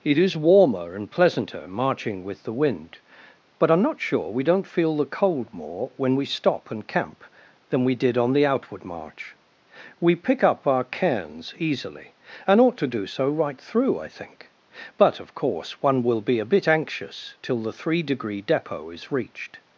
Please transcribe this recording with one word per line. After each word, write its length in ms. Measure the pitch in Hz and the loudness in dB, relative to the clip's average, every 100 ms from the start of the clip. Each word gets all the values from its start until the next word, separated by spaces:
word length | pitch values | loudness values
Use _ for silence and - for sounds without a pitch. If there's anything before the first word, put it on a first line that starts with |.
It 140 | 151 143 | 2 2
is 180 | 185 | 2
warmer 600 | 160 156 196 170 92 85 | 2 6 8 6 2 -6
and 160 | 98 101 | -8 -6
pleasanter 560 | - 175 - 98 90 78 | 2 2 2 -6 -8 -10
marching 560 | 98 135 123 120 98 | -2 -2 -2 -6 -8
with 180 | 92 95 | -8 -8
the 120 | - | -8
wind, 480 | 113 147 87 80 - _ - - _ _ _ | -2 0 -2 -10 -20 _ -20 -20 _ _ _
but 100 | 160 | 4
I'm 140 | 165 | 4
not 160 | 269 - | 2 0
sure 300 | - 127 82 | -2 -2 -2
we 120 | 117 | -2
don't 220 | 135 190 | 2 0
feel 320 | - - 160 151 | 0 0 0 0
the 80 | |
cold 480 | 143 - 196 151 110 | -2 0 0 0 -6
more 380 | 90 76 87 131 | -10 -10 -6 -8
when 200 | - 131 | -2 0
we 100 | 131 | 2
stop 460 | 139 - 196 135 - | 0 0 0 -2 -8
and 160 | 113 - | -12 -4
camp 360 | 180 87 - - _ - _ _ | -4 -4 -10 -20 _ -20 _ _
than 140 | 135 | 0
we 80 | 127 | 2
did 240 | 123 131 120 | 2 2 2
on 160 | 120 | 2
the 100 | 139 | 4
outward 400 | 143 131 - 101 | 2 0 -4 -14
march. 520 | 92 85 78 - - - _ _ _ - - - | -10 -12 -12 -16 -18 -20 _ _ _ -20 -20 0
We 160 | 170 | 2
pick 280 | 175 - 269 | 2 0 2
up 220 | 185 120 | 2 2
our 180 | 147 127 | 0 0
cairns 680 | 127 - 185 113 76 80 80 - | -2 -2 0 0 -4 -12 -14 -6
easily, 560 | 160 127 87 73 76 _ - - - | -4 -4 -6 -14 -20 _ -20 -8 2
and 140 | 202 | 6
ought 160 | 247 - | 6 2
to 100 | 135 | -4
do 200 | 117 95 | -2 -4
so 220 | - 135 | -2 -2
right 320 | 151 147 131 | 0 -2 -4
through, 380 | - 220 262 92 | -4 -2 0 -2
I 80 | 78 | -6
think; 460 | - - _ - _ _ - - _ | -12 -16 _ -20 _ _ -20 -20 _
but, 220 | 190 - | 2 2
of 160 | 90 | -14
course, 480 | - 139 85 - - | -4 -4 -4 -8 -2
one 200 | 143 131 | 0 2
will 180 | 120 113 | 2 0
be 180 | 107 120 | 0 -2
a 140 | 107 | 2
bit 160 | 196 165 | 2 2
anxious 680 | 160 147 - - - - - | 0 -2 -10 -12 -14 -18 -16
till 160 | - 120 | -4 -4
the 140 | 110 | -4
Three 300 | - 165 170 | -6 -2 -2
Degree 380 | 147 127 110 101 | -2 -4 -4 -6
Depot 500 | 101 156 - 82 80 | -2 -2 -2 -10 -10
is 200 | 85 - | -14 -4
reached. 480 | 139 104 - - - _ | -4 -4 -12 -16 -18 _